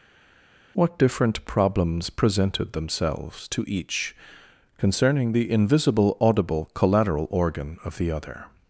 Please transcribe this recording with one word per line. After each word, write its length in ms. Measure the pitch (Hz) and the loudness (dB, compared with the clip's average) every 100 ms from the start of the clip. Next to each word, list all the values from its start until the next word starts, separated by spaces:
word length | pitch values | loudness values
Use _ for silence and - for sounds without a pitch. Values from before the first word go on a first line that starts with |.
| _ _ _ _ _ _ _ - | _ _ _ _ _ _ _ 0
What 220 | 170 - | 0 4
different 480 | 127 - 120 107 - | 0 4 0 0 -4
problems 640 | 113 98 101 85 85 87 | 0 2 2 0 -2 -6
presented 640 | - 113 98 98 - 95 | 0 0 2 0 -2 -6
themselves 720 | 80 80 - 82 - 73 - - | -6 -8 -4 -4 -4 -10 -14 -8
to 160 | - - | -6 -4
each 480 | 98 - - - - - - - _ _ _ | -6 -4 -8 -8 -12 -20 -20 -20 _ _ _
concerning 560 | 101 - 131 147 120 | -2 2 2 2 0
the 180 | 117 110 | 0 0
invisible 680 | 113 104 151 147 110 101 - | 2 4 4 2 2 2 4
audible 500 | 113 107 85 80 78 | 2 2 0 -4 -6
collateral 540 | - 95 104 107 76 78 | 0 2 4 2 -2 -2
organ 480 | 92 85 76 73 82 - | 0 0 -2 -10 -10 -12
of 120 | - | -4
the 140 | 85 | -4
other? 360 | 78 71 62 - _ | -4 -8 -16 -18 _